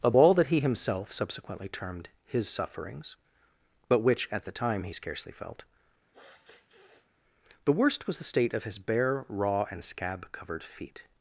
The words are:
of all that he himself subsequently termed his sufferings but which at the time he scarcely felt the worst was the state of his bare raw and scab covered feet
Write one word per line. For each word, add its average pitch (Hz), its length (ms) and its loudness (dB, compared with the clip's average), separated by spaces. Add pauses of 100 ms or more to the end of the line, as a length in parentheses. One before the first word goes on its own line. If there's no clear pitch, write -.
of 120 140 6
all 160 180 10
that 170 140 4
he 151 140 2
himself 110 500 0
subsequently - 560 -8
termed 90 400 -10 (180)
his 113 220 -2
sufferings - 680 -8 (760)
but 120 100 6
which 117 320 2
at 104 140 -6
the 95 60 -10
time 107 320 -2
he 87 100 -6
scarcely - 420 -8
felt - 320 -12 (2000)
the 143 80 4
worst 254 340 2
was 185 120 -4
the 139 60 -6
state 120 280 2
of 117 120 -4
his 104 140 -8
bare 127 480 0
raw 101 440 0
and 87 120 -10
scab 92 480 -8
covered 82 320 -10
feet - 440 -16 (140)